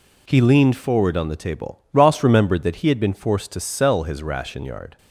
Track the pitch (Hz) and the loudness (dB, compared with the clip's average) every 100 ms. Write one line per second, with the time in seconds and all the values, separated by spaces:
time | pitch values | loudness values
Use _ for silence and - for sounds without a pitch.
0 | _ _ - 135 120 143 135 120 - 120 | _ _ 0 2 4 6 4 0 -2 0
1 | 95 85 80 78 92 76 - - _ 139 | 0 -2 -6 -8 -8 -10 -12 -16 _ 4
2 | 147 147 131 113 101 90 87 85 156 127 | 4 4 2 4 2 0 -2 -2 -2 -2
3 | 104 98 113 101 - - - - 139 101 | -4 -4 -4 -6 -6 -12 -12 -2 0 0
4 | 76 73 78 69 - - 65 55 50 _ | -4 -8 -8 -8 -10 -12 -12 -12 -16 _
5 | _ | _